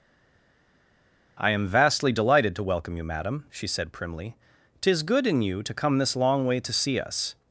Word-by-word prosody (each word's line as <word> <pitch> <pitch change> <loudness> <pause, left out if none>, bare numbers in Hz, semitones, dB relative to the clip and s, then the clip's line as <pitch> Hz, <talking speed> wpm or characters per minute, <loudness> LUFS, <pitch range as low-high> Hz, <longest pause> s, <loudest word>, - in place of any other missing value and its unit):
"I 105 - +3
am 100 -1 -1
vastly 145 +6 +4
delighted 105 -4 +4
to 105 - -5
welcome 85 -2 -4
you, 85 - -8
madam," 80 - -6
she - - -9
said - - -3
primly. 90 +6 -10 0.4
"'Tis 185 -4 +3
good 255 - +1
in 135 - +2
you 100 -1 -3
to - - -6
come 145 -2 +1
this 135 -1 +1
long 130 +1 +2
way 125 0 0
to 120 - -7
see 130 +2 +1
us." - - -3
120 Hz, 185 wpm, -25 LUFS, 95-140 Hz, 0.4 s, vastly